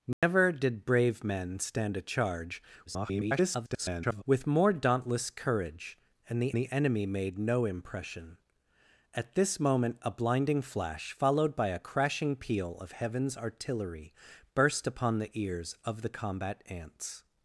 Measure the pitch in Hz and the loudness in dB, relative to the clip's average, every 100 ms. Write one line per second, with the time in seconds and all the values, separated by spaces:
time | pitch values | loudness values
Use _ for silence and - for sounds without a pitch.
0 | - 123 170 185 185 147 131 110 127 123 | -4 2 4 6 4 4 0 0 4 6
1 | 120 110 107 98 90 95 - 117 107 98 | 6 2 -2 -2 -2 -6 -4 -2 -2 -2
2 | - - 104 85 85 87 - - - 92 | -4 -2 0 -2 -8 -12 -16 -20 -10 -6
3 | 101 98 104 143 185 123 113 - - 85 | -2 0 0 2 2 0 -4 -4 -2 -2
4 | 85 104 131 131 - 151 202 170 127 127 | -2 -2 2 2 4 4 4 4 2 2
5 | 123 120 - - 143 113 82 82 - - | 0 -2 -2 -4 0 2 0 -8 -16 -18
6 | _ _ - 120 123 117 - 135 147 110 | _ _ -4 -2 2 0 0 2 2 2
7 | 101 98 95 92 107 123 113 90 - 95 | 0 0 -2 -2 0 2 2 -2 -8 -10
8 | - 90 82 82 _ _ _ _ _ _ | -8 -12 -14 -18 _ _ _ _ _ _
9 | _ - - 185 190 - 139 131 120 120 | _ -8 -2 0 0 2 2 4 2 0
10 | 120 104 117 127 139 143 131 104 82 78 | -8 -2 2 2 2 0 0 -4 -4 -6
11 | - - 135 143 151 143 104 87 - 139 | -12 0 2 4 2 2 0 0 -4 0
12 | 139 - 151 135 - 104 87 - 90 - | 0 0 -2 -2 -2 -2 -2 -8 -12 -6
13 | 117 123 135 123 117 - - 120 95 80 | -4 -2 -2 -2 -8 -6 -6 -4 -4 -8
14 | 76 _ - - _ - 143 - - - | -14 _ -20 -20 _ 4 4 4 -6 0
15 | 117 110 107 110 98 87 82 - - 110 | 0 2 -2 -4 -2 -2 -6 -8 -6 -4
16 | 110 - 107 95 95 104 - 90 78 _ | -6 -4 -4 -2 -4 -6 -10 -12 -12 _
17 | - - _ _ | -12 -12 _ _